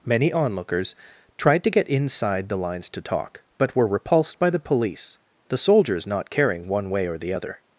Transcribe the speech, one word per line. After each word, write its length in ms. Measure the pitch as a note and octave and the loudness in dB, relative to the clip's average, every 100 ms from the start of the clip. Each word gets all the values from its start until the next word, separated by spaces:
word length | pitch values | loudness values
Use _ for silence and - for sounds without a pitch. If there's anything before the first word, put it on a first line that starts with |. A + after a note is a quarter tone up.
Many 300 | - A#2 D3+ | 0 0 2
onlookers 600 | E3 C#3 F#2+ F2 F2+ F#2 - - - _ - | 0 -2 -4 -4 -4 -4 -12 -20 -20 _ 0
tried 260 | D3 D3+ | 2 4
to 60 | A3 | 2
get 180 | G3 - | 0 0
inside 640 | C3+ C#3 - G#2+ F#2+ G2 | -2 -2 -2 -2 -2 -2
the 80 | F#2+ | -4
lines 320 | F2+ F2+ E2+ | -4 -6 -10
to 120 | - | -12
talk, 420 | - - - - _ _ | -4 -4 -6 -14 _ _
but 180 | C3 | 0
were 120 | B2+ A2+ | 2 2
repulsed 520 | G2 - E3 D#3 - | 0 2 2 2 -2
by 100 | F3+ | 0
the 100 | E3+ | 0
police, 600 | - B2+ A2+ E2 - - _ _ _ | 0 0 0 -4 -14 -16 _ _ _
the 80 | - | -2
soldiers 500 | - G#3+ C#3 F2 G2+ | 6 6 6 -2 -2
not 220 | G2+ - | -4 -2
caring 380 | - C3+ F2 F2 | 0 0 0 -2
one 220 | G2+ G2 | -2 0
way 180 | G2 F2+ | -2 -2
or 100 | E2 | -4
the 160 | E2+ | -4
other. 300 | F#2+ - - _ | -6 -6 -12 _